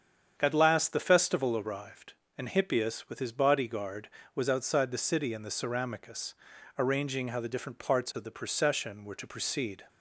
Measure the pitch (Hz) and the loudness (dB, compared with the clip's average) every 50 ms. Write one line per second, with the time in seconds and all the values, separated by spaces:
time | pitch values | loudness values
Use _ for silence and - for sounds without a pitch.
0 | _ _ _ _ _ _ _ _ - 143 143 151 160 160 160 156 - - - 147 | _ _ _ _ _ _ _ _ 0 2 4 6 6 6 6 4 0 0 -2 -4
1 | - - 185 170 - - - 143 131 123 117 110 101 107 101 98 101 101 101 - | 6 6 6 6 8 2 0 2 2 2 0 0 -2 -4 -6 -6 -8 -14 -18 -20
2 | - - - _ _ _ _ - 127 120 - 190 185 - 139 117 107 113 - - | -20 -20 -20 _ _ _ _ -10 -10 0 0 0 2 4 2 2 2 2 -2 -6
3 | - _ 120 - 135 117 117 131 139 139 147 139 127 110 117 104 101 95 98 107 | -10 _ -6 -6 -6 -6 0 2 4 6 6 4 2 -2 -4 -4 -4 -4 -8 -10
4 | 107 - - - - - _ - 123 131 131 131 - - - 147 135 127 123 117 | -12 -14 -20 -20 -20 -8 _ -2 0 2 0 0 0 2 2 2 2 2 -2 -6
5 | - - 170 156 147 123 110 110 107 104 - - - 120 120 123 127 123 110 - | -2 -2 -2 -2 -2 -2 -4 -6 -8 -8 -8 -6 -4 -4 -2 -2 -2 -4 -6 -8
6 | - - 113 - - - - _ - - - - - - _ - 131 131 135 139 | -10 -14 -12 -12 -12 -12 -14 _ -20 -20 -20 -20 -20 -10 _ 0 2 2 2 2
7 | 143 139 131 135 127 120 117 123 117 113 123 123 - 135 123 _ - - 135 127 | 0 -2 -2 -4 -4 -2 -4 -4 -4 -2 -4 -6 -6 -8 -12 _ 0 2 2 2
8 | 120 - - 120 104 110 - - 120 104 - - 156 147 139 - - 113 101 104 | 2 -2 -8 -8 -8 -8 -10 -8 -8 -6 -2 2 2 2 2 0 -4 -6 -10 -10
9 | 104 104 98 - - - - 113 - - - 147 131 107 95 - - - _ _ | -10 -10 -10 -10 -10 -12 -8 -6 -6 -4 -4 -4 -4 -4 -6 -10 -16 -20 _ _